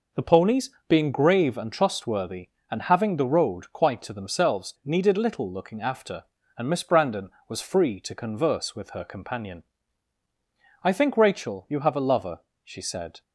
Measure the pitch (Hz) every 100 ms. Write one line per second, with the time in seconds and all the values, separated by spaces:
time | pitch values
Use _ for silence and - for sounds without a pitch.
0 | _ - - 165 185 262 - _ _ 160
1 | 151 123 151 190 147 113 113 - 190 -
2 | - 107 92 92 90 _ _ 110 - 180
3 | 214 165 123 165 117 90 - - 156 120
4 | - 101 98 - 170 101 - _ 139 170
5 | 196 190 226 - 101 92 - 110 120 131
6 | - 85 _ _ _ - 120 170 - 165
7 | 143 107 95 _ _ 113 - 190 156 98
8 | - - 113 110 156 117 - - - -
9 | 87 101 90 123 104 85 _ _ _ _
10 | _ _ _ _ _ _ _ _ 180 190
11 | 285 226 214 - 120 95 _ 143 151 139
12 | 135 123 95 82 _ _ - - - 98
13 | 85 - _